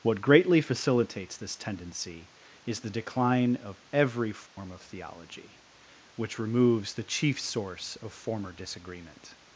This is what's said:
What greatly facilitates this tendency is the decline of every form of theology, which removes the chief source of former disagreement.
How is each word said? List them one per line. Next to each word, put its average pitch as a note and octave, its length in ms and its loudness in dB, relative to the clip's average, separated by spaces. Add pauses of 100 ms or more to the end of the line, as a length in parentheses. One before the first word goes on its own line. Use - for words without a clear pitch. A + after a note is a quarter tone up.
What G#2+ 180 2
greatly E3 400 8
facilitates A#2+ 760 0
this - 220 -12
tendency F2 720 -10 (360)
is A#2 160 -6
the G#2+ 120 -8
decline B2 760 2
of G2+ 160 -14 (100)
every A#2+ 400 0
form F#2+ 400 -14
of F2 100 -16
theology, - 800 -16 (560)
which A2+ 220 -6
removes A#2 560 4
the A2+ 100 -8
chief - 360 0
source - 600 -6
of A2 140 -12
former G2+ 400 -6
disagreement. F2 840 -16 (180)